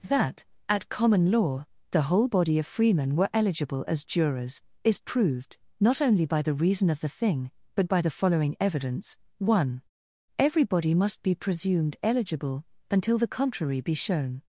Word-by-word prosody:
That, 275 Hz, +6 st, 0 dB, 0.2 s
at 205 Hz, -2 st, 0 dB
common 205 Hz, -6 st, +3 dB
law, 145 Hz, -, +1 dB, 0.3 s
the 160 Hz, -4 st, +3 dB
whole 185 Hz, -, +3 dB
body 175 Hz, -9 st, +2 dB
of 155 Hz, -, -2 dB
freemen 160 Hz, -10 st, +1 dB
were 190 Hz, +5 st, +2 dB
eligible 160 Hz, -11 st, -1 dB
as 155 Hz, -3 st, 0 dB
jurors, 140 Hz, -6 st, -1 dB, 0.2 s
is 220 Hz, -2 st, +4 dB
proved, 145 Hz, -, -2 dB, 0.2 s
not 240 Hz, +7 st, +3 dB
only 215 Hz, -, +4 dB
by 155 Hz, 0 st, 0 dB
the 150 Hz, 0 st, -1 dB
reason 180 Hz, +5 st, +2 dB
of 155 Hz, -2 st, -2 dB
the 150 Hz, -, -3 dB
thing, 140 Hz, -, -2 dB, 0.2 s
but 195 Hz, -3 st, +1 dB
by 180 Hz, -1 st, +2 dB
the 165 Hz, -1 st, -1 dB
following 160 Hz, -4 st, +1 dB
evidence: 150 Hz, -5 st, -1 dB, 0.2 s
one, 175 Hz, -, +1 dB, 0.6 s
Everybody 210 Hz, -, +2 dB
must 200 Hz, +4 st, +1 dB
be 185 Hz, -2 st, +1 dB
presumed 175 Hz, -4 st, 0 dB
eligible, 160 Hz, -, -2 dB, 0.2 s
until 220 Hz, +4 st, +2 dB
the 235 Hz, -, +1 dB
contrary 170 Hz, -, -2 dB
be 145 Hz, +6 st, -2 dB
shown. 145 Hz, -6 st, -1 dB
175 Hz, 160 wpm, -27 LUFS, 150-210 Hz, 0.6 s, is